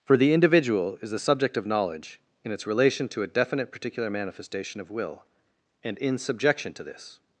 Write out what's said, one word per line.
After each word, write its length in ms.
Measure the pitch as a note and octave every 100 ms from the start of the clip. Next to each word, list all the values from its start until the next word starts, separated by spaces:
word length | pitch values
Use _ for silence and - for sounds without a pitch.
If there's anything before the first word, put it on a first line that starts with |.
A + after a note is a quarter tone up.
For 140 | - C3
the 160 | C#3
individual 640 | D#3+ E3 E3+ B2+ G#2 F2 F#2
is 100 | A2
the 80 | G#2
subject 380 | - C#3 C3+ B2
of 80 |
knowledge 540 | G2 G#2+ F#2+ D#2+ D2+ - _ _
in 80 | A2+
its 140 | G2+
relation 420 | G#2+ G#2+ C3+ - C3
to 120 | -
a 60 | F#2+
definite 440 | A#2+ B2 C#3+ A#2+
particular 380 | - B2 - A2+
manifestation 720 | G2+ G2 - G2 G2 F#2+ G#2+
of 80 | F2
will, 360 | G#2+ F2+ D2 _ _ _ _ _ _
and 140 | A#2 G2+
in 180 | C3+ B2+
subjection 560 | - A2+ C#3 C#3+ G2+
to 100 | -
this. 380 | D2 - - - _ _